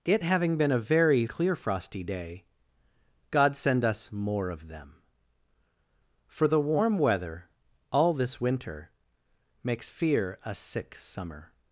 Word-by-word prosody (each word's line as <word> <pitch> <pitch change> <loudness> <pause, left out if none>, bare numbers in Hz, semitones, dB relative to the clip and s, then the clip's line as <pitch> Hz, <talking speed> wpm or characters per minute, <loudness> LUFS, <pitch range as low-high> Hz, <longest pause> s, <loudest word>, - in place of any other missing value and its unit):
It 200 +3 +2
having 170 -1 +2
been 150 -3 +2
a 125 - +3
very 145 0 +4
clear 175 +9 0
frosty 95 - -5
day 90 -1 -8 0.9
God 140 -1 +5
send 130 -4 +2
us 110 -1 -1
more 100 -2 -3
of 80 -2 -11
them! 80 -1 -16 1.3
for 155 -1 +1
the 155 0 +4
warm 190 +8 +2
weather 90 - 0 0.4
all 160 +5 +5
this 130 -4 -2
winter 125 -12 -4 0.7
makes 120 -2 -4
fear 110 - -1
a 110 - -6
sick - - -5
summer. 80 -3 -8
120 Hz, 135 wpm, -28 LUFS, 90-155 Hz, 1.3 s, God